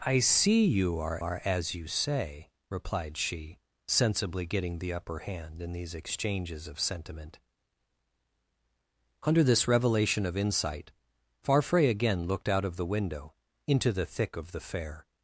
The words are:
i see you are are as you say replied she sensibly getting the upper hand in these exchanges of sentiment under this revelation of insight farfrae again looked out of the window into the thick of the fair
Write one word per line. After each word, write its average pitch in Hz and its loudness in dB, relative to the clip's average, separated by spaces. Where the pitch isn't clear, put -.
i 131 2
see 220 6
you 95 4
are 80 -2
are 87 -4
as 90 0
you 82 -8
say 82 -4
replied 85 -4
she 80 -6
sensibly 95 0
getting 87 -2
the 87 -4
upper 85 -6
hand 82 -10
in 87 -6
these 87 -6
exchanges 85 -6
of 73 -12
sentiment 80 -8
under 160 4
this 127 4
revelation 113 4
of 87 -2
insight 98 -2
farfrae 143 4
again 104 2
looked 95 -2
out 98 2
of 90 -4
the 90 -2
window 82 -4
into 135 2
the 92 0
thick - -4
of 85 -8
the 85 -6
fair 78 -8